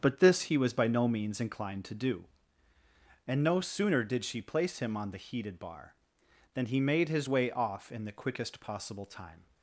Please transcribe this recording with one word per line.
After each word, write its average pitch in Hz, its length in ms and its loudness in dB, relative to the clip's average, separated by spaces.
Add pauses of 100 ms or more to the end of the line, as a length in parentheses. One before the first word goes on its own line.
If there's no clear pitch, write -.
But 139 180 4
this 185 240 8
he 156 140 2
was 127 160 4
by 117 140 4
no 120 200 4
means 104 320 -2
inclined 98 460 -6
to - 100 -10
do; 107 300 -2 (1000)
and 139 160 2
no 175 180 4
sooner 180 420 2
did 110 220 -2
she 117 160 -6
place 165 380 -2
him 110 180 -2
on 104 140 -4
the 95 60 -12
heated 104 420 -8
bar, 82 340 -14 (640)
than 127 100 0
he 123 140 0
made 151 280 2
his 147 220 -2
way 127 240 2
off 110 400 -2
in 113 140 -8
the 104 60 -6
quickest - 500 -6
possible 101 440 -10
time. 85 360 -16 (220)